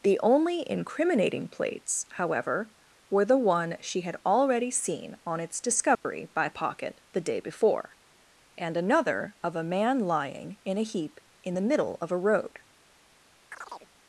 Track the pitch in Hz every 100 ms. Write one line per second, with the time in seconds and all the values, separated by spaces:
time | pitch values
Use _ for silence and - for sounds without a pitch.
0 | 202 - 220 277 330 349 - 185 170 -
1 | 339 277 180 - - - - - - -
2 | - - 170 135 135 143 220 _ _ _
3 | _ 196 202 269 220 170 170 170 - 190
4 | 175 - 180 214 277 240 247 - - 160
5 | - - - 165 165 - 240 - - 247
6 | 120 87 160 - 151 - - - - -
7 | _ 156 160 104 - - 214 - - -
8 | _ _ _ _ _ - 170 165 180 311
9 | 214 104 - - 170 165 165 185 220 269
10 | 185 156 143 - 160 196 196 190 220 190
11 | 151 - _ _ 185 180 208 294 - -
12 | 170 180 196 208 - - _ _ _ _
13 | _ _ _ _ _ - - 190 - _